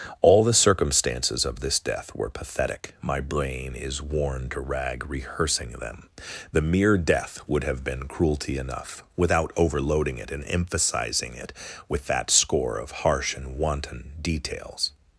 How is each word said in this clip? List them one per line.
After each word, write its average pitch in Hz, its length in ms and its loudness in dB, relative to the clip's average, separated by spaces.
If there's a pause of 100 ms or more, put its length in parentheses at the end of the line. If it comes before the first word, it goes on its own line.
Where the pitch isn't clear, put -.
(200)
All 98 220 10
the 117 100 4
circumstances 64 920 4
of 64 140 -4
this 67 200 -2
death - 360 -6
were 52 140 -4
pathetic - 720 -6
my 69 180 -2
brain 65 560 -4
is 67 280 -6
worn 69 480 -2
to 71 100 -6
rag 65 480 -4
rehearsing 69 640 -2
them. - 380 -10 (420)
The 80 100 4
mere 95 360 6
death 76 500 0
would 71 160 0
have 67 200 -4
been 65 240 -6
cruelty 73 500 0
enough, - 460 -8 (120)
without 82 400 2
overloading 73 600 2
it 53 120 -12
and 71 160 -6
emphasizing 58 880 -2
it - 180 -12 (360)
with 71 180 -2
that 64 240 0
score 62 480 2
of - 140 -8
harsh - 440 0
and 65 200 -8
wanton 71 640 -2
details. 76 720 -4 (260)